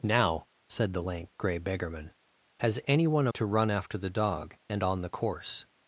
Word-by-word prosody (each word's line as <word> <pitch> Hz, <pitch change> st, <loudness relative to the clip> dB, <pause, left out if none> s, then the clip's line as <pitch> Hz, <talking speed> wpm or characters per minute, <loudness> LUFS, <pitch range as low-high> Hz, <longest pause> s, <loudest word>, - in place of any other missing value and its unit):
"Now," 105 Hz, -8 st, +4 dB, 0.2 s
said 105 Hz, -5 st, 0 dB
the 90 Hz, -2 st, -2 dB
lank 90 Hz, -1 st, -5 dB
grey 90 Hz, -4 st, 0 dB
beggarman; 85 Hz, -4 st, -5 dB, 0.5 s
"has 115 Hz, -2 st, +2 dB
any 145 Hz, +4 st, +6 dB
one 150 Hz, -4 st, +4 dB
a -, -, +3 dB
to 110 Hz, -, -1 dB
run 110 Hz, +1 st, +3 dB
after 100 Hz, +1 st, -2 dB
the 95 Hz, -1 st, -4 dB
dog 90 Hz, -5 st, -1 dB
and 105 Hz, -2 st, -1 dB
on 95 Hz, 0 st, +1 dB
the 90 Hz, -, -5 dB
course?" -, -, -4 dB
95 Hz, 195 wpm, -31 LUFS, 90-110 Hz, 0.5 s, any